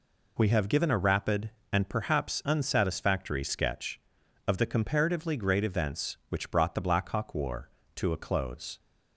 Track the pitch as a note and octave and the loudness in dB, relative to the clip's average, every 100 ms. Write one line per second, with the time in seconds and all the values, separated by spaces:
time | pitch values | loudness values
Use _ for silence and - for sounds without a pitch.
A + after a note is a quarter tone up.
0 | _ _ _ - G#2+ A2+ G#2 C#3+ D#3 A2 | _ _ _ 2 4 4 4 2 2 2
1 | G2 G2 - G#2 G#2+ _ _ G2+ G2 A2 | 4 2 2 -2 -4 _ _ 0 0 -2
2 | - D3 C#3+ - - D#3 C3+ B2 F#2+ - | 0 -2 -2 -6 0 0 2 2 2 0
3 | G2+ F#2+ - C#2 C#2 - C2 A#1+ - - | 0 0 -2 -4 -4 -2 -2 -2 -10 -12
4 | _ _ _ _ - F#2 A#2 A#2 G#2+ D3+ | _ _ _ _ -4 0 0 0 0 0
5 | E3 E3+ E3 C#3+ G2 F#2+ G#2 F2+ D2+ D2 | 0 -2 -4 -2 2 2 2 0 -2 -4
6 | - - _ F2 - F2 E2 - F2 F2 | -8 -10 _ -6 0 2 2 0 0 0
7 | - A2 - D#2+ C#2 A#1+ - _ _ - | 0 -6 -4 -4 -4 -6 -10 _ _ -2
8 | F#2 D#2+ - F2 C2 C2 - - _ _ | -2 -2 -2 -2 -2 -8 -12 -14 _ _
9 | _ | _